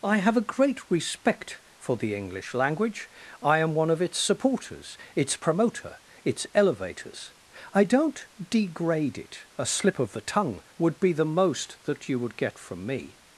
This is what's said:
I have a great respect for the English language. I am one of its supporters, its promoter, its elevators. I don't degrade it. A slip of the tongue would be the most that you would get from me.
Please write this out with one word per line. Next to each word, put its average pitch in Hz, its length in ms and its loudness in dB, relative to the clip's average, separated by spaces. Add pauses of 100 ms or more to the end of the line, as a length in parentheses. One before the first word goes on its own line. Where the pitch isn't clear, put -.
I 208 140 2
have 214 180 2
a 240 60 4
great - 480 0
respect - 720 -2 (160)
for - 180 -2
the 107 200 -2
English 95 400 -8
language. 156 540 -2 (300)
I 156 200 4
am 160 160 2
one 160 160 2
of 165 100 2
its 180 160 -2
supporters, - 800 -2 (180)
its 139 220 0
promoter, - 640 0 (240)
its - 300 -4
elevators. 110 800 -2 (400)
I 196 100 6
don't 277 420 2 (240)
degrade 165 680 0
it. - 280 -14 (120)
A 127 80 -4
slip - 340 2
of 123 140 0
the 110 80 -6
tongue 143 400 0 (160)
would 165 240 2
be 185 100 6
the 160 140 2
most 185 580 0
that - 240 -6
you 131 100 -2
would 120 200 -4
get 110 200 -4
from 92 280 -12
me. 107 340 -8 (180)